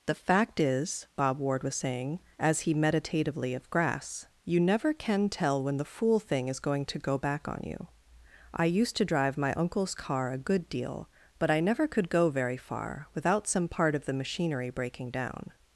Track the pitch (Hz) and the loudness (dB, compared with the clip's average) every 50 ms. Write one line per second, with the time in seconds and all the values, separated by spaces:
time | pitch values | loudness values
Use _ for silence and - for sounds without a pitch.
0 | _ - 156 - - - 180 196 233 - - - 160 135 131 131 151 190 - - | _ -4 -4 -2 2 4 4 4 4 2 0 0 2 2 2 0 -2 -4 -6 -10
1 | - _ _ - 139 135 131 147 139 135 131 131 135 139 - - - 135 127 123 | -10 _ _ 0 0 0 0 0 0 0 0 0 -2 -4 -4 -2 -4 -2 -2 -2
2 | 127 139 156 180 - - _ - - 156 160 - - 170 156 151 156 156 160 156 | -4 -4 -6 -6 -8 -18 _ 0 2 2 2 2 0 0 2 4 4 4 2 2
3 | - - - 156 156 160 143 160 123 127 123 131 - - - 170 170 139 - - | 0 0 -2 0 0 0 -2 -2 -4 -2 -4 -6 -8 -2 0 2 2 2 0 -4
4 | - - - - - _ _ _ _ - 170 175 175 180 202 226 - 311 302 - | -8 -10 -12 -12 -14 _ _ _ _ 2 4 4 6 6 4 4 2 0 -2 0
5 | - - 208 196 208 202 - - 180 143 139 139 135 139 143 139 151 - - - | -2 0 2 2 2 0 0 0 2 2 2 2 0 0 -2 -2 -4 -6 -4 0
6 | 226 226 226 214 - - 156 131 123 131 135 - - 151 143 143 139 - - 143 | 2 2 2 2 2 0 -2 -2 0 -2 -4 -4 -2 -2 -2 0 -2 -4 -8 -6
7 | - 139 139 135 - 143 143 147 _ - - - - - - - - - _ _ | -2 -2 -2 0 0 -2 -2 -2 _ -8 -8 -8 -8 -8 -8 -10 -12 -14 _ _
8 | _ _ - - - - - - - - - - 170 170 175 196 240 - - - | _ _ -20 -20 -20 -20 -20 -20 -20 -10 -2 0 0 2 4 2 2 0 2 0
9 | 214 170 170 143 135 135 139 147 139 135 - - 165 175 - 208 190 185 - - | 0 2 2 2 2 2 0 0 0 0 0 0 -2 0 0 -2 -2 -2 -4 -10
10 | - - 143 131 131 123 131 131 131 - 190 190 165 - - 123 123 - - - | -6 -4 -2 -2 0 -2 -4 -4 -2 0 0 0 0 -4 -6 -6 -4 -6 -8 -10
11 | - _ _ _ - _ _ - 170 156 156 156 165 190 240 - 311 302 - - | -12 _ _ _ -20 _ _ 0 2 2 4 4 4 2 2 2 0 0 0 -2
12 | 190 165 - 170 170 165 135 135 127 123 127 127 - - 117 113 107 110 - 139 | 0 2 4 4 4 4 2 0 0 0 -2 -6 -6 -6 -6 -6 -4 -6 -8 -10
13 | 151 - - 156 - 175 196 214 - - - 190 175 170 - - 170 156 151 143 | -12 -8 -8 -2 0 2 2 2 0 0 0 0 0 0 0 2 2 2 2 0
14 | - - 135 135 135 - - - 170 165 147 127 123 123 123 - 123 123 - - | -2 -2 -4 -4 -4 -4 -2 -2 0 0 0 -2 -4 -4 -4 -4 -6 -6 -6 -8
15 | 127 123 123 127 127 - - - - - - _ _ _ _ | -10 -6 -4 -4 -4 -4 -6 -10 -12 -14 -18 _ _ _ _